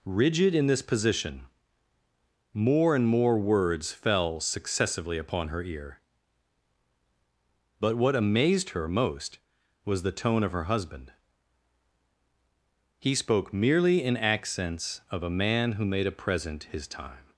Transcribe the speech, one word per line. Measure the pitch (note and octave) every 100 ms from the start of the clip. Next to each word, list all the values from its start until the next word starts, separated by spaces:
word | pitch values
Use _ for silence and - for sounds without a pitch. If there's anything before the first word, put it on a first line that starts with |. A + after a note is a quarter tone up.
Rigid | G2 F#2+ C#3+ D#3+ F#3+
in | D#3+
this | C#3 C3
position, | - A#2 A2 G2 - C2+ C2+ _ _ _ _ _ _ _ _ _ _
more | G#2 A2+ D3+ E3
and | C#3+ A#2
more | A#2 A#2+ A2+
words | G2+ G#2 F2+ D#2+ D#2+
fell | - A2+ G2 E2+ D#2+
successively | - - - - A2+ - E2+ E2
upon | D#2 F2+ E2
her | E2+
ear. | F2+ D#2 C#2+ - _ _ _ _ _ _ _ _ _ _ _ _ _ _ _ _ _ _
But | G#2+ A#2+
what | B2+
amazed | C3+ G#2 G#2+ D#3 F#3+ -
her | F2+ D#2+
most | F#2+ A#2+ C#2 - - _ _ _ _
was | - G2
the | F#2
tone | F2+ A#2+ A2+
of | G2+
her | F2
husband. | E2 A2+ E2 C2+ C2 _ _ _ _ _ _ _ _ _ _ _ _ _ _ _ _ _ _ _
He | C3+
spoke | C3+ - G#2+ F2+
merely | G2 A#2 E3 F3+ F3+
in | B2+
accents | A#2+ A2 G#2+ - - F2 E2+ - - _
of | F2+
a | F2
man | F2+ G2+ A#2 A#2+
who | G#2
made | G2+ G2 G2
a |
present | F#2 - F2 D#2+ D2+
his | - D#2+ D2+
time. | - C#2 - _